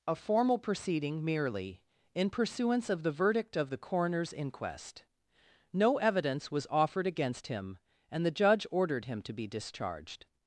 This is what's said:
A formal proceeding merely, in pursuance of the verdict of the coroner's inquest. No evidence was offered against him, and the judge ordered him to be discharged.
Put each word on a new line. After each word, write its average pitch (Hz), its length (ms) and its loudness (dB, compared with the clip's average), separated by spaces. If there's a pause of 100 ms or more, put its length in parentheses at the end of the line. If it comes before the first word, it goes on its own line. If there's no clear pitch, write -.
A 165 80 0
formal 240 420 2
proceeding 156 640 -2
merely, 123 600 -2 (320)
in 190 160 2
pursuance 240 580 0
of 175 140 0
the 160 80 2
verdict 208 440 2
of 147 140 0
the 131 80 -4
coroner's 175 560 0
inquest. 110 720 -8 (680)
No 220 260 4
evidence 175 540 0
was 147 180 -2
offered 156 380 2
against 143 400 -2
him, 95 300 -6 (300)
and 165 160 -2
the 170 60 4
judge 202 400 4
ordered 156 360 0
him 117 160 -4
to - 100 -10
be 110 160 -6
discharged. 90 760 -8 (220)